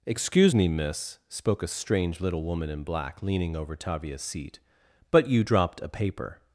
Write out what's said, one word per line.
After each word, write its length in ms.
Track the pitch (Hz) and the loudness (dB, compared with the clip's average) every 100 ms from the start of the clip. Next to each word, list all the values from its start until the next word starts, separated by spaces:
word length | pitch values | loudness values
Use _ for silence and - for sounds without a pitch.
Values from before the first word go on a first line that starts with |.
"Excuse 500 | - 113 - 180 190 | -4 -4 2 6 6
me, 160 | 120 90 | 6 4
miss," 500 | 80 73 76 - - _ | 2 -2 -4 -12 -14 _
spoke 340 | - - 101 | -4 -2 0
a 40 | 87 | -4
strange 540 | - - 101 87 80 | -8 0 0 0 -2
little 240 | 92 85 | -2 -2
woman 240 | 82 85 78 | -2 -4 -4
in 160 | 76 | -6
black, 360 | 73 80 69 - | -6 -6 -6 -6
leaning 360 | 98 95 85 80 | -2 0 0 -4
over 180 | 76 | -6
Tavia's 480 | 80 - 80 76 67 | -8 -6 -6 -6 -10
seat, 380 | - 80 71 - _ _ _ _ _ | -10 -10 -12 -16 _ _ _ _ _
"but 160 | 165 139 | 4 6
you 160 | 120 | 2
dropped 400 | 107 107 87 - | 4 4 4 -2
a 80 | - | -12
paper." 520 | - 101 - - - _ | -4 -4 -4 -12 -12 _